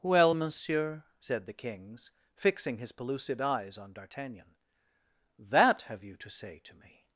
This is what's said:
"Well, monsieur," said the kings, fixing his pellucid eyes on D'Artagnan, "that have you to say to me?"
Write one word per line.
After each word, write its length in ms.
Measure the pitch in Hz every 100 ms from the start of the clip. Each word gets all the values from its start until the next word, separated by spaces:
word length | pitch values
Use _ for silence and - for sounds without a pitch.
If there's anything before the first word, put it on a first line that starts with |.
"Well, 300 | 185 180 165
monsieur," 720 | 160 160 - - 156 156 156 _ _
said 260 | - 117 95
the 80 |
kings, 580 | - 123 98 98 117 - _ _
fixing 440 | - 202 190 - 113
his 140 | 117
pellucid 500 | - 123 139 - 123
eyes 360 | 139 127 98 101
on 140 | 98
D'Artagnan, 640 | 95 98 - 139 104 - _ _ _ _ _ _ _ _ _
"that 440 | 101 143 247 - -
have 160 | 107
you 120 | 98 92
to 120 | 101
say 300 | - 104 82
to 100 | -
me?" 220 | 87 92 _ _